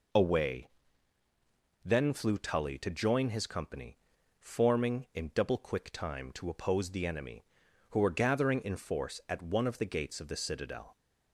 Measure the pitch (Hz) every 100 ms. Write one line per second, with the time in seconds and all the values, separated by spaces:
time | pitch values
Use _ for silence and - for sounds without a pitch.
0 | _ 107 90 85 71 64 - _ _ _
1 | _ _ _ _ _ _ _ _ 90 117
2 | 147 131 113 104 - 82 73 67 98 82
3 | 107 127 131 107 - - 78 - 120 -
4 | _ _ _ _ - - 120 120 120 123
5 | 127 - 80 - - 127 - 95 - -
6 | 85 67 65 - 90 - - 95 92 95
7 | 87 78 65 57 _ _ _ _ _ 110
8 | 101 80 123 139 135 131 101 92 - 78
9 | 67 - - 82 85 104 123 - 104 85
10 | 73 - 73 78 - 73 69 60 - _
11 | _ _ _